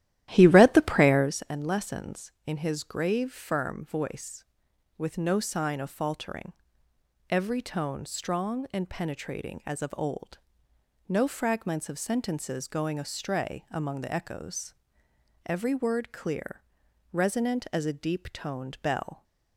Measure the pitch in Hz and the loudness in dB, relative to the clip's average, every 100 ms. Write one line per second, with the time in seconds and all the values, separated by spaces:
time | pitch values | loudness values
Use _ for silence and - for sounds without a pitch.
0 | _ _ - - 180 180 254 - - - | _ _ 2 10 12 12 12 8 4 6
1 | 143 139 139 - - 147 151 196 - - | 6 6 2 -4 -8 -6 -2 -4 -4 -8
2 | - - - _ - 156 160 151 - 147 | -10 -14 -16 _ -8 -4 -4 -4 -6 -4
3 | 170 226 254 - - 151 127 - 156 156 | 0 0 -2 -8 -4 -2 -2 -8 -8 -4
4 | 147 - - - _ _ _ _ _ - | -4 -6 -14 -16 _ _ _ _ _ -8
5 | 160 - 170 202 - 175 151 147 139 - | -6 -2 0 0 0 -2 -2 -4 -8 -4
6 | 151 156 - - - - _ _ _ _ | -4 -4 -8 -12 -12 -18 _ _ _ _
7 | _ _ _ 185 196 247 - 185 147 139 | _ _ _ -2 0 -6 -4 -6 -4 -6
8 | 151 - - 175 196 240 269 196 180 - | -10 -10 -4 -2 -2 -6 -6 -6 -6 -6
9 | 165 143 - - - - - 147 143 - | -6 -6 -8 -8 -10 -10 -8 -6 -6 -4
10 | 151 - - - _ _ _ _ _ _ | -4 -4 -12 -20 _ _ _ _ _ _
11 | - 190 269 - 233 - - 160 - 143 | -2 0 0 0 -2 -2 -2 -4 -6 -10
12 | - 240 220 151 - 131 - 160 156 151 | -4 -4 -2 -6 -4 -8 -4 -4 -2 -4
13 | 143 - - 190 - - _ 160 147 139 | -6 -8 -4 -2 -2 -8 _ -6 -4 -6
14 | 131 170 - - - - - _ _ _ | -4 -6 -6 -12 -10 -10 -12 _ _ _
15 | _ _ _ _ - 175 233 269 233 233 | _ _ _ _ -6 -4 -2 -2 0 -2
16 | 233 - 170 151 - - _ _ _ _ | -6 -8 -6 -4 -8 -14 _ _ _ _
17 | _ 175 190 233 240 247 - 165 151 147 | _ 0 2 2 0 0 -2 -2 -2 -2
18 | 160 180 - - 151 131 131 - 151 131 | -4 -4 -6 -10 -8 -8 -10 -4 -2 -2
19 | - - _ _ _ | -4 -14 _ _ _